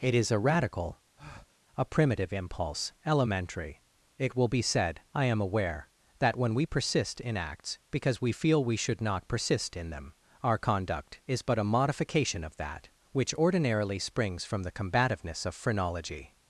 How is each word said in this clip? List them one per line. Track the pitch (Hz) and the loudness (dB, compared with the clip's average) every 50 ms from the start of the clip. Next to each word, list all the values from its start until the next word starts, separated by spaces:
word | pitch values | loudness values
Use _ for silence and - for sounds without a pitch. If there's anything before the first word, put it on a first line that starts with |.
It | - 127 117 | 2 4 4
is | 120 107 - | 4 4 4
a | 120 104 | 2 2
radical, | 104 135 160 170 - 101 - - 85 82 - _ _ _ _ _ - - - - - _ _ _ _ _ _ | 4 4 4 4 2 0 -2 -4 -6 -6 -8 _ _ _ _ _ -20 -18 -18 -18 -20 _ _ _ _ _ _
a | - 131 | -4 -4
primitive | - - - 156 139 110 95 95 - 104 | 0 4 4 4 4 4 0 -2 -2 -2
impulse, | 98 90 87 - - 87 78 73 - - - _ _ _ | -6 -4 -6 -4 -2 -2 -2 -2 -6 -8 -8 _ _ _
elementary. | 151 156 143 127 113 98 92 90 90 - 92 80 76 - _ _ _ _ _ _ _ _ | 2 2 4 4 2 2 0 -2 -4 -6 -8 -8 -8 -12 _ _ _ _ _ _ _ _
It | - 135 127 - | -4 -4 -2 2
will | 127 123 | 2 2
be | 110 139 127 110 | 2 2 0 0
said, | - - 117 95 85 80 - - _ - | 2 2 2 2 0 -2 -6 -14 _ -2
I | 147 135 | 0 2
am | 127 113 107 | 2 2 2
aware, | 101 92 92 110 98 85 76 76 - _ _ _ _ _ _ | 0 0 0 0 0 0 -4 -6 -10 _ _ _ _ _ _
that | _ 135 120 - | _ 0 2 2
when | 120 123 117 110 | 2 0 0 2
we | 123 160 | 0 -2
persist | - - 143 - - - 160 110 - - - | 0 -2 -2 -2 2 0 0 0 0 -6 -8
in | - 120 113 | -6 -4 -4
acts | 95 82 76 76 - - - - - _ _ | -4 -4 -6 -8 -10 -10 -12 -12 -12 _ _
because | - 147 - 139 120 - | -6 -2 0 0 0 2
we | 127 120 | 0 0
feel | 110 - - 160 156 151 135 | 0 2 2 4 4 4 4
we | 120 117 | 2 0
should | 104 - - 113 - | 0 0 -2 -2 -2
not | 113 107 98 90 - | 0 -2 -2 -4 -4
persist | - - 113 - - 160 107 - - - | -4 -4 -4 0 0 0 0 0 -6 -8
in | 87 82 82 | -8 -8 -8
them, | 78 69 69 71 - _ _ _ _ - | -8 -10 -12 -14 -18 _ _ _ _ -2
our | - 127 110 | 2 2 2
conduct | 101 - 120 104 95 92 92 90 73 - _ - - _ | 2 2 2 2 2 2 -2 -2 -4 -4 _ -20 -16 _
is | - 131 117 | -4 -4 -2
but | - - 123 110 | 0 0 2 2
a | 101 | 2
modification | 104 110 120 139 139 - - - - - 160 131 - - 85 | 2 4 4 2 2 0 -2 -4 0 0 0 0 0 -2 -6
of | 80 78 - | -8 -10 -8
that | - 78 73 - - - - _ _ _ _ | -8 -8 -8 -8 -12 -16 -20 _ _ _ _
which | - 135 123 - - | -2 -2 0 0 0
ordinarily | - 160 180 185 180 151 123 110 107 104 98 98 92 | 2 2 4 4 4 2 4 4 2 2 2 0 -4
springs | - - _ - 117 98 90 87 - | -4 -4 _ 0 0 0 -2 -6 -4
from | - 117 98 | -4 -4 -2
the | 92 90 | -2 -4
combativeness | - - 98 92 87 120 123 127 110 - - 82 78 - - | -4 -4 -4 0 2 2 2 2 0 -4 -6 -8 -8 -6 -6
of | 90 - | -6 -6
phrenology. | - - 127 110 98 92 87 87 85 78 - 76 78 85 - _ _ _ | -2 -2 0 0 0 0 0 -2 -4 -6 -8 -10 -10 -12 -16 _ _ _